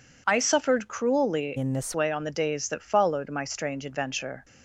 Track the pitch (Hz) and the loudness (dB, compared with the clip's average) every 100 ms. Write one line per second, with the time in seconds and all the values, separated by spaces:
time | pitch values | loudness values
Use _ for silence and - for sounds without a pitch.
0 | - - - 214 - 302 277 254 208 - | -20 -6 0 2 4 2 4 2 0 -2
1 | 240 277 254 160 143 135 131 131 - 165 | 2 4 2 0 -2 -2 -2 -2 -2 0
2 | 156 151 151 151 156 147 - 151 - 208 | 0 0 -4 -2 -2 -2 -4 -6 2 4
3 | 190 147 139 143 139 - 151 139 139 139 | 4 0 -4 -6 -6 -4 -4 -4 -6 -4
4 | 135 131 131 131 - - | -4 -4 -6 -10 -16 -20